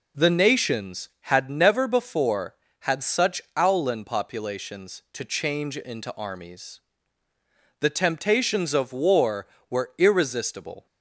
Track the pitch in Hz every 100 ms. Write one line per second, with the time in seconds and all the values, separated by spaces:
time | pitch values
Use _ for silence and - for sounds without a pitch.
0 | _ 135 170 170 202 254 - 120 98 90
1 | - _ - 135 131 143 180 214 262 247
2 | 240 170 127 101 90 _ _ _ - 135
3 | - - 185 - _ - 180 190 135 113
4 | 101 113 101 113 107 101 - 101 95 -
5 | _ - 123 - 156 147 147 135 - 113
6 | 117 - 104 92 87 90 - - _ _
7 | _ _ _ _ _ _ _ _ 147 -
8 | 180 160 202 226 247 208 165 139 123 127
9 | 165 185 120 101 - _ _ 123 127 -
10 | 185 190 139 120 - 98 82 - _ _